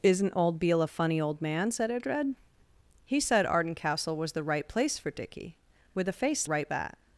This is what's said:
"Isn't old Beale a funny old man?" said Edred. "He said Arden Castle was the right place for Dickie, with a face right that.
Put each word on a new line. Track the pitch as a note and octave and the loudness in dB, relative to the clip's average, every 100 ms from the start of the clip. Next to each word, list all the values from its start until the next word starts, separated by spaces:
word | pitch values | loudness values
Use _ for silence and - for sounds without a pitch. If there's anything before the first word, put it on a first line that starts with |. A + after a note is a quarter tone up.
"Isn't | G3+ F#3 G3 | 4 4 2
old | F#3 E3+ D#3+ | 2 2 2
Beale | E3+ E3 | 2 4
a | D#3+ | 2
funny | - E3 D#3+ | 0 0 2
old | D3+ D3+ | 0 -2
man?" | D#3 D#3 G#3 | -2 0 -2
said | A#3 A3+ | -2 -2
Edred. | A#3+ C4+ C#4+ C#4 C4 - _ _ _ _ _ | -2 -2 -2 -2 -4 -14 _ _ _ _ _
"He | - C#4 | -2 0
said | - A3 | 4 4
Arden | F#3+ E3+ E3 | 4 2 0
Castle | D#3+ D#3 D3 - D#3 | -2 -2 -2 -4 -4
was | D#3+ | -4
the | D#3+ | -4
right | D3+ D3+ - | -2 -2 -2
place | A3 C#4+ - | -2 -2 -2
for | - | -6
Dickie, | - - - E3+ - _ _ _ | -8 -10 -12 -14 -16 _ _ _
with | F#3+ F#3 | -4 -4
a | |
face | - C4+ D#4 | 0 -2 0
right | D3+ D3+ - | -2 -2 -2
that. | C#3 C#2+ - _ | -4 -6 -12 _